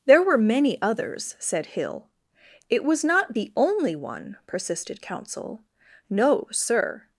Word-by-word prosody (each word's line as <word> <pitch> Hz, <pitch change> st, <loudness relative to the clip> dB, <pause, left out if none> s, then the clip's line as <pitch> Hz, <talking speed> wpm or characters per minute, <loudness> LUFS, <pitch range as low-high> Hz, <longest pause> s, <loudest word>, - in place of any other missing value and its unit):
"There 285 Hz, +5 st, +10 dB
were 365 Hz, -7 st, +5 dB
many 245 Hz, +4 st, +3 dB
others," 220 Hz, +5 st, -3 dB
said -, -, -2 dB
Hill. -, -, -7 dB, 0.6 s
"It 465 Hz, 0 st, +2 dB
was 315 Hz, +1 st, +1 dB
not 335 Hz, -4 st, +3 dB
the 220 Hz, -3 st, -4 dB
only 305 Hz, -, +2 dB
one?" 150 Hz, +7 st, -11 dB
persisted 175 Hz, -2 st, -6 dB
Counsel. 225 Hz, -3 st, -10 dB, 0.5 s
"No, 230 Hz, +8 st, +3 dB
sir." 235 Hz, +1 st, 0 dB
245 Hz, 135 wpm, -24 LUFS, 215-305 Hz, 0.6 s, There